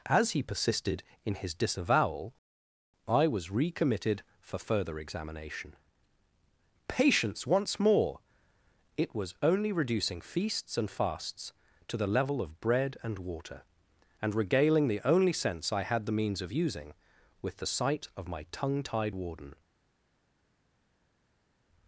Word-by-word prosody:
As - - +5
he - - 0
persisted - - -1 0.2
in 105 - -1
his 95 -3 -5
disavowal, - - +1 0.7
I 155 +3 +5
was 95 - -3
recommitted 115 - +1 0.2
for - - -8
further 90 -8 -2
examination. 80 0 -9 1.1
Patience 180 - +3
once 195 +4 +2
more! 210 0 +4 0.8
It - - -1
was 95 -4 -4
only 195 +8 +3
reducing 115 - 0
feasts 205 - -3
and 110 -4 0
fasts 95 - -4 0.3
to 120 - -4
the 105 -2 0
level 130 +5 +2
of 80 -1 -8
bread 130 +4 +1
and 110 -3 -5
water, 90 -3 -10 0.6
and 110 -1 0
regaling 140 - +5
the 105 -2 0
only 180 +5 +6
sense 85 - -1
I 100 -1 +1
had 115 -3 -1
the 110 - -1
means 105 -3 0
of 90 - -7
using 125 - -2 0.5
with - - -6
the - - -7
sight 145 +1 0
of 95 -2 -10
my 80 -3 -7
tongue 140 0 -1
tied 110 -6 -2
warden. 85 -7 -9
110 Hz, 130 wpm, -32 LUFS, 95-145 Hz, 1.1 s, only